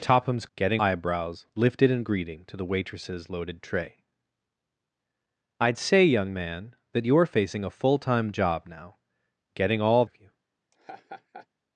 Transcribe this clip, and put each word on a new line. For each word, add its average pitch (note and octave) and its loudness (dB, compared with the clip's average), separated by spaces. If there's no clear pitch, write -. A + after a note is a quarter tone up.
Topham's B2+ 2
getting G#2+ 0
eyebrows F2 -2
lifted B2 4
in B2 0
greeting F2 -4
to - -16
the F#2+ -6
waitress's F#2 -6
loaded F2 -8
tray. E2+ -6
"I'd A#2+ 2
say, F#3+ 4
young G#2 2
man, F2+ -8
that A#2 -2
you C3 4
are E3+ 2
facing G#2 0
a F#2 -4
full C#3 0
time A#2 -2
job F2 -2
now, E2+ -18
getting G#2 0
all A2+ 4
of - -6
you." G2 -20